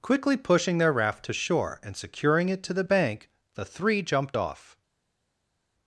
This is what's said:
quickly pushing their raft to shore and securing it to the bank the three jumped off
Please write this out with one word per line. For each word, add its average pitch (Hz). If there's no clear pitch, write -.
quickly 277
pushing 180
their 165
raft 110
to 113
shore 113
and 101
securing 156
it 190
to -
the 185
bank 175
the 101
three 208
jumped 139
off 87